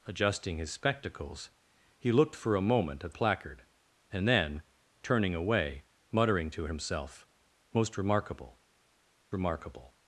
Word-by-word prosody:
Adjusting 100 -4 0
his 80 -1 -6
spectacles 140 +6 -4 0.5
he 120 - +1
looked 155 +5 +5
for 110 -7 +1
a 95 - +2
moment 100 - +2
at - - -8
placard - - -1 0.5
and 95 +2 -1
then, 80 -12 +4 0.4
turning 105 -8 +2
away, 85 -6 0 0.3
muttering 105 -8 +3
to 80 +1 -6
himself: 80 -1 -6 0.5
"Most 110 -2 +1
remarkable, 100 -10 -1 0.8
remarkable!" 90 -5 -5
100 Hz, 120 wpm, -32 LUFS, 80-115 Hz, 0.8 s, looked